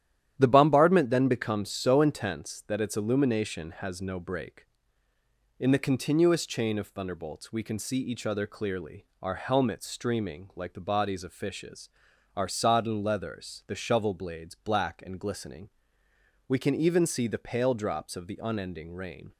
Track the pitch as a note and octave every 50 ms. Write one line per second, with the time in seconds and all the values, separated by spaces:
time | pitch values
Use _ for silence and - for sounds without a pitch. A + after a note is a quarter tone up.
0 | _ _ _ _ _ _ _ - C3+ B2 A2+ C#3 D3 D#3 C#3+ C#3 D#3 F3 F#3+ F3+
1 | D3 A2+ B2+ B2+ C3+ C3 B2+ - - - A2 G#2 G2 - - - - B2+ B2+ C#3+
2 | D3+ D3+ C#3+ - - G2 E2+ D2+ - - - - _ - G#2 G#2 G#2+ G2 - A2
3 | G#2 A2 B2+ C#3 D3 B2+ A2+ A2 G#2+ - - - D#2+ D#2+ - - - G2 F2+ F2
4 | G2 F#2+ F#2+ F2+ E2+ F#2 F2+ E2 C2+ - _ - _ _ _ _ _ _ _ _
5 | _ _ _ _ _ _ _ _ _ _ _ _ B2 C3 C#3 C3 - C#3+ C3 A#2+
6 | - - D3 D#3 E3+ F3 E3+ E3 - - - - A2+ A2 G#2+ G#2 G2 - _ G2+
7 | F#2+ F#2 F2+ E2+ E2 D#2 D2 - - - - A2+ G#2+ - A#2 G2+ - - C3 C3
8 | B2+ A#2+ A#2+ - - A2 G#2 G#2 G#2 - - - G#2+ G2+ F#2 F#2 D#2+ D2 - G2+
9 | _ _ _ _ - F#2 F#2 F#2 - - B2+ C3+ C3 A2 F2+ - - - - -
10 | - B2 A#2 A2+ G#2+ F2+ D2 E2+ F#2+ F#2+ _ F#2 F2+ F2 _ G2+ F2 G#2 G2+ G#2
11 | G#2 G2+ G2 F2+ F2+ E2+ - - - G2 - - - - - - - _ _ _
12 | _ _ _ _ _ _ _ G2 F#2+ F#2 - - - A2+ A#2 A#2 G#2 A2+ A2 G#2
13 | G2+ G#2+ G#2+ G2 F2+ - - - - - - - _ - G2+ - - - A#2+ A#2
14 | G#2 G#2+ F#2+ E2 F#2 F2 E2 E2 E2 F#2+ - _ _ G#2+ G#2+ G2+ F2+ E2 - -
15 | - F#2+ F#2+ F2+ G2+ G2+ F#2 - - C#2+ C2 D2+ - - _ _ _ _ _ _
16 | _ _ _ _ _ _ _ _ _ _ C3 B2+ - C#3+ C3+ - D#3 F3 E3 F3+
17 | E3+ D#3+ - - A#2+ G#2+ G#2 G#2 _ - - A#2+ B2 C3 B2+ G#2+ G#2 G2 E2 D#2
18 | - - - F#2 F2 F#2 G2+ - - A2+ A2+ G#2 F#2+ F#2 F2 E2 D#2 E2+ F2 F2+
19 | F#2+ F2 D2+ - F2 G2+ _